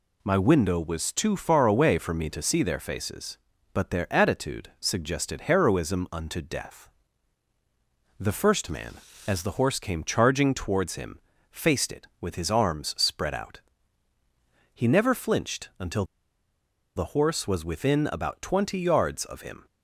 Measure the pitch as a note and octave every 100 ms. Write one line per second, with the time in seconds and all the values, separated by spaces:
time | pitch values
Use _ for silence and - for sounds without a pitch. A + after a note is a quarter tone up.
0 | _ _ G2+ F#2+ F#2+ D#3+ F#2 F2 E2 E2
1 | - - G#3+ G3 - D#3 A#2 G#2+ D3+ E2+
2 | - E2 D#2 D#2 - E3+ G2 C2+ - C2+
3 | - - - - _ _ _ G2 F#2 F#2
4 | E2+ E3 G3+ G2 D#2 A1+ - _ - G2
5 | D#2 D2+ - C#2+ - F3+ D3+ F#2+ D#2 F#2
6 | F2+ E2+ D#2+ F2+ D2 C2+ - - - _
7 | _ _ _ _ _ _ _ _ _ _
8 | _ _ G#2 - G3+ G#3 - C2+ A1+ -
9 | - - - F#2+ F#2+ - C3 - - E2+
10 | D2+ - A#2+ C3+ C#3 B2+ - F#2+ F2+ -
11 | G#1+ - _ _ _ - E3 C3 - -
12 | - _ F2+ F#2 E2+ A2 G2+ D#2 - -
13 | - - D#2 B1+ A1 - _ _ _ _
14 | _ _ _ _ _ _ _ - A#2 E3
15 | B3 B3 - E3+ - - - _ F2 G#2+
16 | F#2+ _ _ _ _ _ _ _ _ -
17 | E2+ C#3+ D3+ D#3 - F#2 E2 E2 C3 D3
18 | D3+ E2 D#2+ - - F#3+ G3+ F#3+ F3 D3+
19 | D#2+ C#2+ - - - - - _